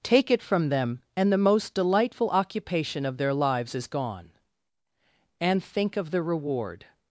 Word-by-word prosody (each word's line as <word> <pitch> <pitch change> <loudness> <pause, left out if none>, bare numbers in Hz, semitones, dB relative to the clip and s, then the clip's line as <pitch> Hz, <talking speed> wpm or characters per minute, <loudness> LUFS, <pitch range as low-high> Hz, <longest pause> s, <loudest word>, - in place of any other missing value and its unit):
Take 255 +2 +5
it 240 - +4
from 170 -7 +1
them, 130 -3 -1
and 190 +2 +3
the 195 - +4
most 200 +2 +3
delightful 205 +5 +2
occupation 180 -6 -1
of 130 -1 -4
their 140 0 0
lives 135 -4 0
is 125 -2 -5
gone. 110 - -6 1.1
And 185 +2 +2
think 205 +2 -3
of 180 -7 -4
the 180 - +1
reward! 145 - -4
170 Hz, 160 wpm, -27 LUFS, 135-195 Hz, 1.1 s, Take